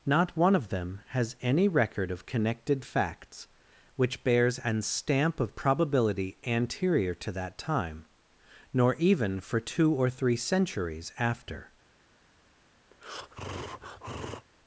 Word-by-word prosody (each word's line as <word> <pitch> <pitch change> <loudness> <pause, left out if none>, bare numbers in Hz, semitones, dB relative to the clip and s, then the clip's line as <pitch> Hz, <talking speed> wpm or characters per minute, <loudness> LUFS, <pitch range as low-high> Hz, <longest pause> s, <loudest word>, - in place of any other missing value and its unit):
Not 170 +6 +3
one 180 +4 +6
of 125 - -1
them 95 0 -5
has 125 -2 -2
any 145 +11 +4
record 110 - +1
of 90 0 -8
connected 115 +4 -1
facts 125 - -4 0.5
which 125 0 0
bears 120 0 +4
an 115 -4 -1
stamp 145 +7 +1
of 110 - -3
probability 130 - +1
anterior 120 - +1
to 105 - -7
that 95 -1 -8
time, 85 - -3 0.7
nor 125 0 +5
even 120 - +2
for 115 +4 -2
two 155 +8 +2
or 130 -4 +2
three 125 -1 +1
centuries 110 - -1
after. 120 0 -4
120 Hz, 115 wpm, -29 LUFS, 105-140 Hz, 0.7 s, one